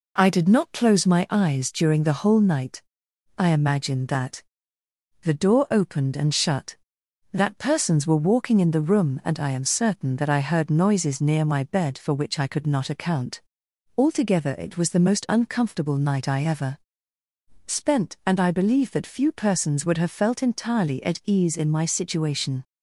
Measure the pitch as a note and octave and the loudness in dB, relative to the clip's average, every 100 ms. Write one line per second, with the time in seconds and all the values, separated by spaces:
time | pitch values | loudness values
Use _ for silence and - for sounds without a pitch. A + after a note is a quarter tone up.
0 | _ - F#3+ F3+ E3 B3 E4 - A#3+ G3+ | _ 4 4 4 4 4 2 0 4 4
1 | F#3 F3 F3+ G#3 F3+ C3+ C3 - E3 D#3 | 4 2 2 0 0 0 -4 0 2 2
2 | D#3 C#3+ G#3 A3 G3+ C#3+ C3 - _ _ | 2 0 2 4 4 2 -4 -12 _ _
3 | _ _ _ - F3+ D#3 D3 C#3+ C#3 C3 | _ _ _ 0 2 4 2 0 -2 -4
4 | C3 C#3 B2+ - _ _ _ _ _ _ | -2 -4 -4 -10 _ _ _ _ _ _
5 | _ _ E3 D3 F#3+ B3 - A3 F3+ D3+ | _ _ -4 0 4 4 4 0 0 -2
6 | C3+ C#3 D3 - - C3+ - - _ _ | -2 0 -2 0 0 -2 -6 -20 _ _
7 | _ _ _ F#3 G#3 - A#3 D#4 - D#3 | _ _ _ -2 -2 -2 -2 -2 2 0
8 | D#3 D#3 D#3+ A#3+ - G#3+ E3+ D#3 D#3 G#3 | 2 0 2 0 2 2 4 0 2 2
9 | D#3 C3 - D#3 C#3 C3 C3+ - A#3 F#3 | 2 -2 -4 -4 -4 -4 -4 -2 -2 -2
10 | C3+ B2+ D3 C#3+ C#3 E3+ D#3+ D#3 F#3+ G3+ | -4 -2 0 0 0 -2 2 2 2 2
11 | D#3+ C3+ D3 D#3 D3+ C#3+ C3+ G3 D#3 C3+ | -2 -2 0 2 0 -2 -2 -2 -2 -4
12 | - C#3+ D3 - C3+ D3+ D3 C#3 C3+ D3 | -4 -4 -4 -4 -4 -2 -2 -2 -4 -8
13 | - D3+ B2 - _ _ _ _ _ - | -4 -4 -4 -10 _ _ _ _ _ 0
14 | C#4+ - G#3+ F#3 C#3+ C3 E2+ - E3+ F3+ | 0 0 0 0 0 -6 -8 -4 0 2
15 | F3+ G#3 - A3 A#3+ - A#3 - D3 C#3 | 2 2 0 -2 0 -2 -2 -2 -2 -2
16 | C#3+ C3+ C#3 C3+ D#3 D3 C3+ C#3+ _ _ | 0 -2 -2 -2 -2 -2 -6 -8 _ _
17 | _ _ _ _ _ - - - - C#4+ | _ _ _ _ _ -20 -10 -4 0 0
18 | F3 - - F#3+ F3+ F3 G3 C4+ B3+ D3+ | -2 -4 -2 2 2 2 2 2 0 -4
19 | - - D4 - G#3+ F3+ D#3 C#3+ E3+ E3 | -6 -2 -4 0 -2 0 -2 -2 -2 -2
20 | E3+ - G#3+ B3 B3+ - A3+ A#3 D#3 C3+ | -2 0 -2 0 -2 -2 -4 -2 -2 -2
21 | - E3+ - G3 F3 D#3 D#3 D#3 D#3+ - | -4 -4 0 2 2 0 0 0 -2 -4
22 | F3+ D#3+ D#3 C#3 - C3 - _ | -4 -2 -2 -4 -4 -6 -8 _